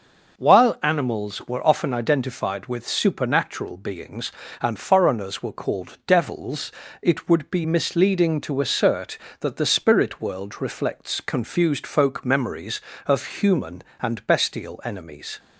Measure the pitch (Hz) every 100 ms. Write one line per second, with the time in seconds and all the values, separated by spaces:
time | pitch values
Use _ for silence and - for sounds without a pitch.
0 | _ _ _ _ 131 202 247 - 151 156
1 | 127 110 104 - - 127 160 143 147 120
2 | 113 147 123 - 101 98 107 123 - -
3 | 202 - 123 151 - - 98 90 101 87
4 | 76 101 - - - - 120 110 - 190
5 | 175 117 98 - 113 - - 101 90 -
6 | - 180 139 - 98 151 - - - -
7 | 175 - - 165 - 180 165 160 - 170
8 | 196 180 170 156 151 135 131 - 185 92
9 | 92 - - - 143 - 151 - - 220
10 | 123 - 107 92 101 - 127 - 127 -
11 | - - - 135 110 - 170 139 - -
12 | 143 - 127 139 113 80 95 - - -
13 | - 139 - - 202 170 82 90 - _
14 | 117 117 - 160 - 117 85 - 120 98
15 | 82 73 - - _